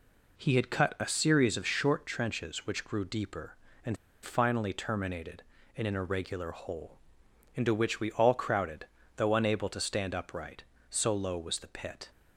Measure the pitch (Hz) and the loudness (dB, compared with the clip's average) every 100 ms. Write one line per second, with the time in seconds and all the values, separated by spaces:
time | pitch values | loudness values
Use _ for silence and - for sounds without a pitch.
0 | _ _ _ _ - 127 120 - 143 - | _ _ _ _ 2 4 2 2 2 2
1 | 107 - 156 156 120 101 92 - 143 151 | -4 0 4 6 6 2 -2 0 2 0
2 | - - 113 - 82 - - 101 - 107 | -4 -4 -2 -4 -8 -8 -6 -6 -4 -4
3 | 95 110 98 - - - - - - 107 | -2 -4 -4 -8 -12 -16 -20 -12 -6 -6
4 | _ _ - - 120 120 101 - - 107 | _ _ -4 2 2 2 -2 -4 -2 0
5 | 95 87 82 - - - - - 110 98 | -2 -4 -8 -14 -20 -20 -16 -4 -2 -2
6 | 90 95 90 92 85 - - 82 - - | 0 -2 -2 -4 -6 -6 -8 -8 -10 -18
7 | - - - - - - 117 107 113 - | -20 -20 -20 -20 -12 -2 0 2 2 0
8 | 107 - 117 127 - 107 87 78 - _ | -2 6 6 6 2 0 0 -6 -16 _
9 | - - 110 110 110 107 98 98 - 107 | -20 0 4 4 4 2 -2 -4 -4 -2
10 | 95 90 - 85 78 - - _ _ - | -2 -4 -6 -10 -10 -14 -20 _ _ 0
11 | 117 104 95 90 82 - - - 90 - | 0 2 0 -4 -4 -8 -8 -10 -10 -10
12 | - _ _ | -16 _ _